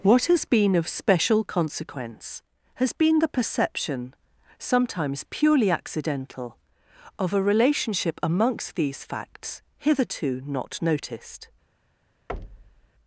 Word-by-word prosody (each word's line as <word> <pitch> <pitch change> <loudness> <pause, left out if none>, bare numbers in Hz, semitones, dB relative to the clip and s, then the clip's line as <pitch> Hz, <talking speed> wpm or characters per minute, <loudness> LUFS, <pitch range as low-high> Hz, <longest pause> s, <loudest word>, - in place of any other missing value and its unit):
What 235 +6 +6
has 350 -3 +3
been 205 -5 +4
of 170 -2 +2
special 215 +3 +3
consequence 150 - -5 0.4
has 255 - +3
been 320 0 +4
the 320 - +3
perception, 145 - -2 0.4
sometimes 170 - -1
purely 300 -9 +4
accidental, 135 - -4 0.6
of 185 +1 -1
a 200 - +3
relationship 210 - +2
amongst 215 +9 0
these 145 -5 -2
facts - - -9 0.2
hitherto 235 - 0
not 140 -3 -6
noticed. 150 -8 -4
185 Hz, 100 wpm, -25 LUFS, -, 0.6 s, What